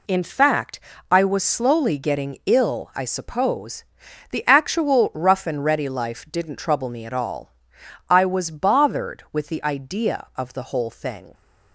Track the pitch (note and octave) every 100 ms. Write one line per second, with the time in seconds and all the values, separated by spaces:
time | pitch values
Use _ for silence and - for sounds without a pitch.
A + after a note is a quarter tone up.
0 | - F#3 E3+ - C#4+ D#3 A2 - - -
1 | _ F#3 G3 G3 - - A#3+ D#4 B3+ C#3+
2 | C#3+ C#3+ C#3 - - B3 G3 A#2 D#2 -
3 | B2+ - - A#3 B3+ A2+ G#2+ - _ _
4 | - - - A#3+ - C#4 D#4 - D4 C4
5 | G#3+ - F3+ F#3+ E3+ D3 D3 D#3 C#3+ C3
6 | A#2 A#2 - E3+ D#3+ B2+ - C#3+ C3 A#2+
7 | A2+ B2+ A2+ C#2+ - _ _ _ - -
8 | _ F3+ F#3+ F#3 E3 D3+ F#3+ B3+ D4 D3+
9 | F#2 - - D3+ D3 D#3 D3+ C#3+ C3 G3+
10 | A3+ A2+ - - C3 - A#2+ C3 A2+ -
11 | C3+ G2+ F#2 - _ _ _